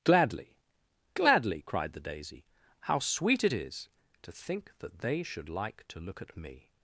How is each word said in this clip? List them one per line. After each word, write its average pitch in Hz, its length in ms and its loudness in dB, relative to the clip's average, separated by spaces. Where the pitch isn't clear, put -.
"Gladly, 165 520 4
gladly!" 147 480 4
cried 80 320 -2
the - 60 -12
daisy. 73 460 -10
"How 147 180 2
sweet 220 440 0
it 190 100 4
is 71 380 -6
to - 100 -16
think - 480 -8
that 87 200 -12
they 147 240 -4
should 78 260 -10
like 101 400 -8
to - 100 -12
look 85 220 -10
at - 160 -14
me!" 69 340 -14